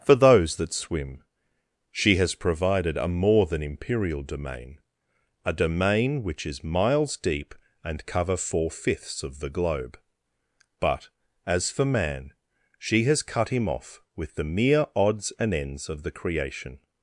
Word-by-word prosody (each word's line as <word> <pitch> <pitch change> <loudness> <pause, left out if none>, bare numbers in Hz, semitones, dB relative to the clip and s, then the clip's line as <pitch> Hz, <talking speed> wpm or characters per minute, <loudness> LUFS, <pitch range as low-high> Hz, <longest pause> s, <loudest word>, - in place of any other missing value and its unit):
For 140 - +9
those 125 - +8
that - - -4
swim 70 -5 -5 0.7
she - - +5
has - - +2
provided 90 0 0
a - - -1
more 100 +4 +4
than 85 -2 -4
imperial 80 - -3
domain 65 0 -10 0.7
a - - 0
domain 105 - +1
which 85 -5 -6
is 75 -2 -8
miles 135 - +1
deep 70 0 -4 0.3
and 80 -2 -8
cover 90 +1 -1
four 80 -2 -1
fifths 80 - -4
of 70 +1 -10
the 70 - -6
globe. 75 -6 -3 0.8
But - - -1 0.4
as 90 +1 +1
for 140 - +1
man, 75 - -2 0.4
she 110 +1 +2
has 150 +1 +4
cut 110 -2 -2
him 120 -5 0
off - - -7
with - - -9
the - - -3
mere 125 - +3
odds 105 +1 +2
and 110 -3 0
ends 70 -3 -5
of 75 -1 -8
the - - -5
creation. 65 -2 -5
85 Hz, 150 wpm, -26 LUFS, 75-110 Hz, 0.8 s, For